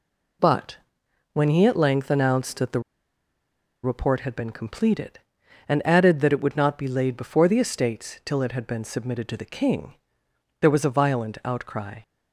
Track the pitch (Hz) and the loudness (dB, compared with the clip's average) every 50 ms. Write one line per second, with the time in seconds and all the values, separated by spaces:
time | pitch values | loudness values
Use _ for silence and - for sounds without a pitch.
0 | _ _ _ _ _ _ _ _ - 165 131 - - - - - _ _ _ _ | _ _ _ _ _ _ _ _ 4 4 4 2 -2 -12 -20 -20 _ _ _ _
1 | _ _ _ _ _ _ _ 151 151 147 147 170 196 214 - - 156 139 135 139 | _ _ _ _ _ _ _ 0 2 2 4 4 4 4 4 2 2 2 2 0
2 | 135 - 147 139 135 131 131 131 127 - - - 127 - - 123 117 _ _ _ | 0 0 0 2 2 2 2 0 -2 -6 -6 -6 -6 -2 -2 -6 -6 _ _ _
3 | _ _ _ _ _ _ _ _ _ _ _ _ _ _ _ _ - 127 127 - | _ _ _ _ _ _ _ _ _ _ _ _ _ _ _ _ -6 -6 -4 -2
4 | - 143 131 123 - 139 120 - 120 113 110 - 113 110 - - 226 226 208 - | 0 0 0 0 -4 -8 -8 -8 -8 -8 -8 -10 -12 -12 -6 -2 0 0 0 -2
5 | - - _ - _ _ _ _ _ _ - - _ - 147 147 - 156 165 180 | -6 -14 _ -20 _ _ _ _ _ _ -20 -20 _ -2 -2 -2 2 4 4 6
6 | 180 185 165 139 143 147 147 131 135 143 - 151 147 147 143 - 139 131 127 131 | 6 6 4 4 2 2 2 2 0 -2 0 2 0 0 0 -2 -8 -4 -2 -2
7 | 131 131 123 - 123 - - 156 165 180 214 247 240 - - - 135 117 113 - | -2 -2 -4 -6 -14 -2 2 4 4 4 4 2 0 -2 -2 -2 0 -2 -2 -6
8 | - - - - _ - 151 139 131 120 117 131 117 - 120 113 110 - - 120 | -12 -18 -18 -16 _ -4 -2 -2 -2 -2 -4 -6 -6 -4 -6 -6 -6 -6 -8 -6
9 | 110 127 123 117 113 - 113 104 104 _ - - 269 277 170 90 - - - _ | -4 -4 -6 -6 -6 -6 -8 -10 -10 _ -6 -2 0 0 0 -2 -6 -14 -20 _
10 | _ _ _ _ _ _ _ _ _ _ _ _ - 156 139 147 151 147 120 139 | _ _ _ _ _ _ _ _ _ _ _ _ 2 4 4 4 0 2 2 2
11 | 143 143 135 120 113 110 107 - - 120 123 120 - - - 110 104 101 104 113 | 2 2 2 0 -4 -6 -10 -8 -6 -6 -6 -6 -8 -8 -10 -8 -8 -8 -14 -16
12 | - _ _ _ _ _ | -20 _ _ _ _ _